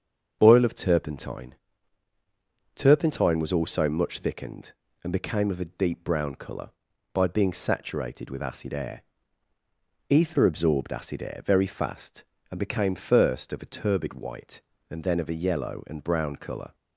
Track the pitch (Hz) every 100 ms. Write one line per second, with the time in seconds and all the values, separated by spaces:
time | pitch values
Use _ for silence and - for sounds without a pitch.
0 | _ _ _ _ 110 120 120 - 95 85
1 | 78 71 - 53 62 65 _ _ _ _
2 | _ _ _ _ _ _ _ - 135 147
3 | 160 - 92 82 78 87 82 - 78 78
4 | 87 - 80 - 60 50 - _ _ _
5 | 87 90 - 107 104 90 85 - 92 87
6 | - 78 73 69 - 50 50 _ _ _
7 | _ 95 92 107 98 87 - 101 - 76
8 | 62 - - 67 67 - - 73 62 55
9 | _ _ _ _ _ _ _ _ _ _
10 | _ 143 170 - 104 78 82 71 - 62
11 | - - - - - 95 95 - 78 -
12 | - - _ _ _ 90 98 110 98 92
13 | - 123 82 64 - 73 - - 104 95
14 | 80 65 60 57 - - _ _ _ 82
15 | 85 87 78 82 90 80 57 50 - 76
16 | - 82 76 71 - 58 50 _ _